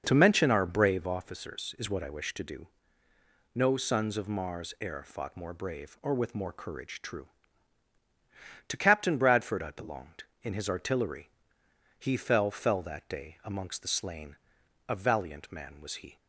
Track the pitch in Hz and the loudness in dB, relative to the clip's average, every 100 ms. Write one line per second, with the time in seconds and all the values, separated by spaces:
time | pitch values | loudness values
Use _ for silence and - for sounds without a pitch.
0 | - 139 190 202 147 107 90 92 104 92 | 6 8 8 8 4 4 2 4 4 4
1 | 90 90 - 90 - - - - 92 95 | -2 -4 -6 -12 -12 -12 -12 -10 -4 -4
2 | 73 73 - - 80 65 - _ _ _ | -4 -6 -8 -6 -8 -8 -14 _ _ _
3 | _ _ _ _ _ 117 131 131 - 113 | _ _ _ _ _ 0 2 2 2 0
4 | 107 104 98 104 92 87 82 - 101 71 | 2 -2 -2 -2 -2 -6 -8 -8 -8 -8
5 | - - 71 - 85 85 95 78 73 - | -10 -8 -8 -6 -10 -6 -6 -6 -12 -8
6 | 139 131 117 104 92 - - 71 67 - | -2 0 0 -2 -6 -6 -10 -10 -10 -12
7 | - 78 65 _ _ _ _ _ _ _ | -10 -12 -12 _ _ _ _ _ _ _
8 | _ _ _ - - - _ - 196 208 | _ _ _ -20 -20 -20 _ 2 6 6
9 | 185 143 131 120 - 98 82 - 82 69 | 4 4 6 6 4 -4 -4 -10 -12 -12
10 | 67 - - _ 117 101 101 90 - 131 | -14 -20 -20 _ -6 -4 -2 -2 0 0
11 | 101 69 - _ _ _ _ _ _ _ | 0 -6 -14 _ _ _ _ _ _ _
12 | - 123 - 117 104 - 120 98 85 76 | -2 -2 2 4 4 0 2 2 -2 -10
13 | _ 76 73 - 110 98 90 - - - | _ -8 -8 -14 -8 -6 -6 -8 -4 -4
14 | 95 82 76 73 _ _ _ _ - 104 | -4 -8 -12 -16 _ _ _ _ -8 -2
15 | 110 113 87 73 - 80 69 71 73 - | 2 2 0 -12 -12 -14 -14 -14 -12 -12
16 | 67 _ | -12 _